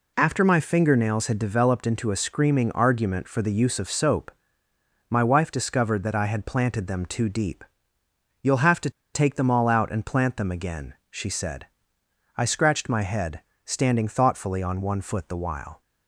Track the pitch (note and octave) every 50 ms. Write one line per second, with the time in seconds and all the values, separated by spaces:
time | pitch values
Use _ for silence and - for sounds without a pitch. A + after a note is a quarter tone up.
0 | _ _ _ - D3+ D#3+ - - F#3+ F#3+ F3+ D#3+ - - - E3+ E3+ D3 C#3 A#2+
1 | A2+ A2 G#2+ A2 - - A2+ G2+ A2+ G2+ G2 A#2+ B2 B2+ B2+ A2+ - A#2 A#2 -
2 | - A2 G2 - - - - - D3 D3 C#3+ C3+ A#2+ A2 - - A#2 B2+ B2+ A#2
3 | A#2 G2 F#2 F2+ - - - B2 G2+ G#2+ G2+ G#2+ A#2+ B2 - - A#2 - - -
4 | D#3+ D3+ A#2 D#2 - - _ _ _ _ _ _ _ _ _ _ _ _ _ _
5 | _ _ A2+ A#2+ A#2+ A#2 C3+ D3 D#3+ - - B2+ - - - C3 A#2 G#2+ A2 G2+
6 | F#2 A2 A2 G#2+ G#2 G#2 A2 A2 - - - C3 B2 B2 - A2+ F#2+ F#2 F#2+ F2+
7 | F2+ - - - A#2 G#2+ G2 A2+ G#2+ F2 - _ - _ _ _ _ _ _ _
8 | _ _ _ _ _ _ _ _ - C3 C#3 A#2+ C3 E3+ F3 - - C#3+ _ _
9 | _ _ _ - D3 C#3 - - C3+ B2+ B2 A#2+ A#2+ A#2 A#2 A2+ G#2+ - - A2
10 | G#2 - - C3+ B2+ B2+ - - G2+ F#2 F2+ F2 F#2 F2 E2+ D#2 C#2 C2 - _
11 | _ _ - - - G2+ - - - E2 C#2 C2+ - _ _ _ _ _ _ _
12 | _ _ _ _ _ _ _ - A#2+ - - - D#3+ D3+ D3+ - - - B2 G#2+
13 | G2+ F#2 A2 G#2+ F2+ E2 D#2 - _ _ _ _ _ - - - C#3 B2+ A#2+ A#2
14 | A2 G#2+ - - B2+ C3 - - - G2+ F#2+ F#2+ F#2 F2+ F#2 F#2 F#2+ G2 G2+ G2
15 | F#2+ - - G2 - _ F2+ F2 F2 E2+ D#2 C#2+ - C#2+ D2+ _ _ _ _ _
16 | _